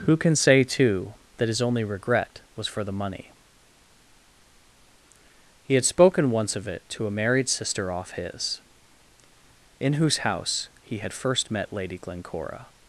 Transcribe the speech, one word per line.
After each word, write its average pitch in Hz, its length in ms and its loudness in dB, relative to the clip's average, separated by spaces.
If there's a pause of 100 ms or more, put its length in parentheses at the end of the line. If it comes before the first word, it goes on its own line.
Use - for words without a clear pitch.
Who 156 120 6
can 160 180 4
say, 135 280 6
too, 107 500 2 (240)
that 113 100 0
his 113 120 -2
only 120 240 0
regret 104 560 -2 (160)
was 110 100 -8
for - 180 -6
the 98 80 -6
money? 98 420 -8 (2250)
He 135 120 0
had 127 100 4
spoken 175 460 6
once 110 260 0
of 95 100 -6
it 95 240 -6
to - 160 -4
a 101 40 -2
married 117 380 0
sister 98 440 -4
off 90 240 -8
his, - 440 -8 (1160)
in 139 160 0
whose 151 240 2
house - 500 -4 (140)
he 113 160 -8
had 101 160 -8
first - 360 -4
met 101 220 -4
Lady 92 260 -6
Glencora. - 680 -10 (220)